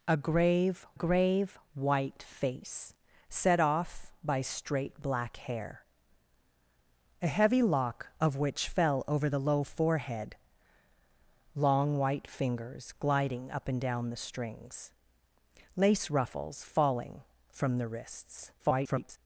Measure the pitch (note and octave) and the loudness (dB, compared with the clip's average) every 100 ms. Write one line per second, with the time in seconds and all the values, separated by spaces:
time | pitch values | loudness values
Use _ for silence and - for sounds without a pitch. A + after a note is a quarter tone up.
0 | - D#3+ D3+ D#3+ F3 F3 F#3 F3+ - - | 0 0 2 4 6 6 2 0 -12 -4
1 | E3 F3+ F#3 F#3+ G3 - _ C#3 C#3 C#3 | 2 4 4 2 0 -8 _ -4 0 2
2 | C3+ - - - C3+ C3 - - - - | 0 -8 -20 -4 -4 -4 -12 -14 -16 -20
3 | _ _ _ - F#3+ F3 D3+ D#3 - - | _ _ _ 0 2 4 4 2 -2 -10
4 | - - D3 C3+ C3 - - C#3 C#3 - | -14 -8 -2 -2 -2 -8 -4 -2 -2 -6
5 | C#3 B2+ A#2+ - - A#2+ G2 - _ _ | -2 -2 -4 -8 -6 -6 -6 -12 _ _
6 | _ _ _ _ _ _ _ _ _ _ | _ _ _ _ _ _ _ _ _ _
7 | _ _ E3+ D3+ G#3+ B3+ A#3 C#3+ B2 - | _ _ -2 2 4 4 4 2 0 -4
8 | - _ D#3+ C3+ C#3+ - - - D#3+ C#3 | -18 _ -2 0 -2 -2 -4 2 2 2
9 | - D3+ D3 C#3 C#3 D3 C#3 - D#3+ D#3+ | 0 0 0 0 2 0 0 0 0 0
10 | A#2+ A2+ G#2+ - _ _ _ _ _ _ | -2 -6 -8 -12 _ _ _ _ _ _
11 | _ _ _ _ _ C#3+ C#3+ C#3 C#3+ C#3+ | _ _ _ _ _ 0 2 4 2 2
12 | C3+ C#3+ - - C3 A#2+ A#2 C3+ - - | 0 -2 -8 -4 -2 -2 -6 -12 -16 -4
13 | D3 C#3 C#3 B2 C3 C#3+ - B2+ B2+ A#2+ | 0 2 0 -4 -6 -6 -4 -2 -2 -2
14 | A#2+ A#2 - - A#2 A2+ A#2+ - - _ | -4 -6 -8 -6 -8 -8 -16 -16 -18 _
15 | _ _ _ _ _ - - - G3 G#3+ | _ _ _ _ _ -20 -12 2 4 4
16 | - C#3+ B2 - C#2+ C#3+ - - D3 B2 | 2 0 0 -4 -8 -12 -4 2 2 2
17 | - - - _ _ - C3+ B2 A#2 A2+ | -4 -14 -20 _ _ -4 0 0 -2 -6
18 | A2+ - - - - _ - C3 C#3 C3 | -10 -16 -18 -20 -20 _ 0 0 0 -4
19 | - - | -6 -20